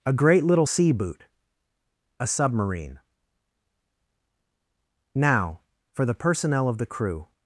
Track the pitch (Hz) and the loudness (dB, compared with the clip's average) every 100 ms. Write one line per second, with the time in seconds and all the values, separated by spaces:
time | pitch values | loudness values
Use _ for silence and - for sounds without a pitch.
0 | - 131 147 180 165 175 151 - 170 117 | -2 2 4 4 4 2 2 2 2 2
1 | 92 - - _ _ _ _ _ _ _ | -4 -8 -20 _ _ _ _ _ _ _
2 | _ _ 120 - 139 113 101 87 73 67 | _ _ -6 -2 0 0 -2 -4 -8 -16
3 | _ _ _ _ _ _ _ _ _ _ | _ _ _ _ _ _ _ _ _ _
4 | _ _ _ _ _ _ _ _ _ _ | _ _ _ _ _ _ _ _ _ _
5 | _ 135 147 120 87 80 _ _ _ - | _ -2 0 0 -2 -10 _ _ _ -4
6 | 127 117 165 165 156 139 127 113 120 - | -4 -2 -2 -2 -2 0 -2 -4 -8 -4
7 | 107 80 80 _ | -4 -4 -10 _